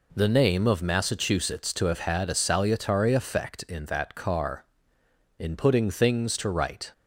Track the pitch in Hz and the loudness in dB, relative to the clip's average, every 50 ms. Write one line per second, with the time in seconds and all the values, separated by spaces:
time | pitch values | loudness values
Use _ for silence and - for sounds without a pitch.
0 | _ _ - 95 104 104 113 135 139 101 90 90 104 117 107 82 90 85 87 95 | _ _ 0 0 2 4 4 4 4 4 4 4 2 2 2 2 0 0 0 0
1 | - - 110 - - - 104 90 - - - - - - - - 98 85 85 - | 0 -2 -4 -4 0 0 0 0 0 -4 -6 -6 -6 -8 -2 0 0 0 0 -2
2 | - 85 82 87 98 87 78 - - - 82 92 101 104 110 - - - 101 98 | -2 -2 -2 -2 -2 -2 -2 -2 0 2 2 2 2 2 0 0 0 0 0 2
3 | 107 117 127 131 - - - - - - - - - - 87 78 76 - 76 71 | 2 2 2 0 -2 -2 -4 -4 -4 -4 -12 -14 -12 -10 -8 -10 -6 -4 -4 -4
4 | 71 - - - - 101 87 80 73 69 67 - _ _ _ _ _ _ _ _ | -4 -6 -8 -6 -2 -2 0 0 -2 -4 -6 -8 _ _ _ _ _ _ _ _
5 | _ _ _ _ _ _ _ _ - 82 80 - - 139 127 120 113 101 - - | _ _ _ _ _ _ _ _ -6 -6 -4 2 2 4 4 4 2 0 2 2
6 | 117 120 120 117 117 113 - - - 107 90 82 71 64 - - - - - _ | 2 2 4 0 -2 -2 -4 -2 -2 -2 0 0 -2 -2 -4 -10 -14 -16 -16 _
7 | _ | _